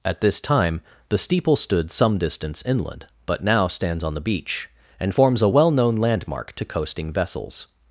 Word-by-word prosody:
At - - -3
this - - +4
time 80 -1 +1 0.3
the - - +2
steeple 175 -4 +3
stood 85 - 0
some 110 -4 +3
distance 80 -3 -3
inland, 130 0 -3 0.2
but - - -3
now 105 -2 +3
stands 85 -2 -3
on 80 -1 -3
the 75 - -7
beach, 95 0 -3 0.3
and 95 +1 -2
forms 125 -1 +4
a 105 - +6
well 150 +10 +5
known 120 -5 +2
landmark 115 0 -2
to - - -5
coasting 80 0 -4
vessels. - - -5
105 Hz, 180 wpm, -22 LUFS, 85-125 Hz, 0.3 s, a